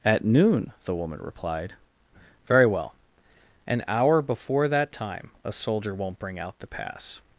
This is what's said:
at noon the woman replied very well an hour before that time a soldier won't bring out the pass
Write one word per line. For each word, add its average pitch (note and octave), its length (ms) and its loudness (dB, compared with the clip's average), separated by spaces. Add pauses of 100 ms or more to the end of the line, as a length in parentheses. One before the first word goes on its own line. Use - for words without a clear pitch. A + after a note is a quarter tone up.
at G#2+ 220 2
noon D#3 480 4 (120)
the F#2 100 -4
woman E2 260 -6
replied D#2+ 520 -8 (760)
very B2+ 180 8
well F#2 300 -2 (720)
an A#2+ 200 -2
hour C3+ 340 4
before C#3 460 -2
that D3 260 -2
time G2 380 -10 (140)
a G#2 80 -6
soldier G#2+ 420 -4
won't F#2+ 240 -6
bring F#2+ 200 -8
out F2 220 -10
the - 60 -14
pass - 540 -10 (180)